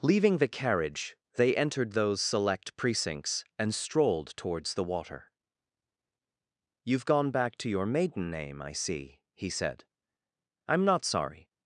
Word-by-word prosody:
Leaving 195 +5 +6
the 145 -3 +4
carriage, 90 - -1 0.2
they 120 +1 +5
entered 140 -6 +1
those 105 -2 +2
select 100 -2 0
precincts, 95 - 0 0.2
and 110 0 0
strolled 145 - +1
towards 80 -4 -4
the 95 - -1
water. 90 -2 -7 1.5
"You've 125 0 0
gone 145 -2 +4
back 125 -3 0
to 120 - -4
your 95 -2 0
maiden 120 - 0
name, 70 -3 -8
I 70 +1 -10
see," 70 -1 -4
he - - -6
said: - - -3 0.8
"I'm 160 +5 +4
not 190 -3 +4
sorry." - - -2
110 Hz, 140 wpm, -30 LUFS, 85-140 Hz, 1.5 s, Leaving